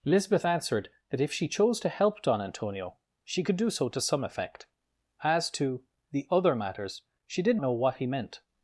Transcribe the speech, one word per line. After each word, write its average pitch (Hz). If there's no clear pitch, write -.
Elizabeth 185
answered 165
that 131
if 147
she 160
chose 220
to -
help -
Don 110
Antonio 98
she -
could 180
do 226
so 131
to 127
some 139
effect; -
as 165
to' 131
the 139
other 180
matters, 101
she -
did 226
know 131
what 123
he 127
meant. 127